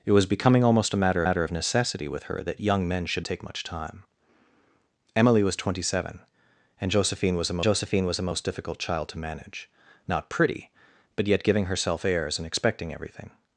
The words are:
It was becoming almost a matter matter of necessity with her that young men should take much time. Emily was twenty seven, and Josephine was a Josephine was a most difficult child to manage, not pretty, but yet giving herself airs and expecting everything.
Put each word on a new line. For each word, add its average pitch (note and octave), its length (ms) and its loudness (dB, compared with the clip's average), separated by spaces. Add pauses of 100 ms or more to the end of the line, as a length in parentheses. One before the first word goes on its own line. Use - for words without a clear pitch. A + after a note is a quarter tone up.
It G#2+ 100 2
was G2+ 120 8
becoming B2 380 4
almost A2+ 300 4
a G2+ 100 2
matter F2+ 200 2
matter F2 200 2
of E2 80 -2
necessity F2 560 -2
with C#2+ 180 -8
her - 180 -6
that F2 180 -6
young G2 260 2
men F2+ 200 -2
should E2+ 180 -4
take - 180 -8
much - 220 -12
time. E2+ 400 -10 (1080)
Emily A2+ 280 6
was F#2+ 140 2
twenty F#2 260 -4
seven, E2+ 380 -4 (600)
and G2 100 -2
Josephine F#2+ 460 0
was E2 140 -2
a F2 120 -4
Josephine G2+ 440 0
was F2 140 -2
a F#2 100 -4
most F2 160 -6
difficult F2 340 -6
child D#2+ 320 -4
to - 80 -10
manage, D#2+ 520 -12 (360)
not E2 220 -2
pretty, - 420 -2 (460)
but G2+ 100 0
yet G2+ 180 2
giving G2+ 220 4
herself F2 380 -2
airs E2+ 340 0
and E2+ 80 -6
expecting E2+ 460 -2
everything. D2 380 -12 (260)